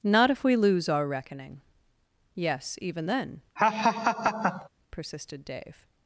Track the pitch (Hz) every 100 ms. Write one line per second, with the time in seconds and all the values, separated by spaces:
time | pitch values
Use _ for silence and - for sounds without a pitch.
0 | 208 214 254 262 269 240 202 180 165 147
1 | 143 135 - 139 135 143 _ _ _ _
2 | _ _ _ - 165 131 - - 185 170
3 | 160 262 180 - _ - 214 214 226 214
4 | 240 - 226 214 185 - - _ _ -
5 | 156 151 - 143 139 131 - - _ _